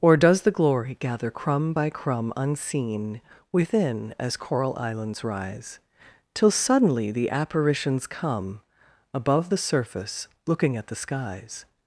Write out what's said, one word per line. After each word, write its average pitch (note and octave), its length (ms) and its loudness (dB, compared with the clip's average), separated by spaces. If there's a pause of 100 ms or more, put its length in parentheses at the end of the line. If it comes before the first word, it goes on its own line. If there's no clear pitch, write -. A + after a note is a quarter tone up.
Or D#3+ 160 8
does E3+ 240 6
the G#3+ 100 4
glory C3 480 2
gather A#2+ 320 -4
crumb D#3 420 -2
by D#3 180 0
crumb A#2 480 -4
Unseen, A2+ 840 -4 (300)
within, C#3+ 680 0
as B2 200 -4
coral C3 400 -2
islands A2 460 -6
rise, G2 560 -8 (540)
Till G#3+ 180 6
suddenly D3 600 2
the A#2+ 180 0
apparitions D3 800 0
come G#2 540 -4 (520)
Above C#3 360 2
the F#3+ 100 0
surface, - 720 -4 (180)
looking C#3+ 320 2
at G#2 100 -8
the - 80 -8
skies A#2 680 -8 (200)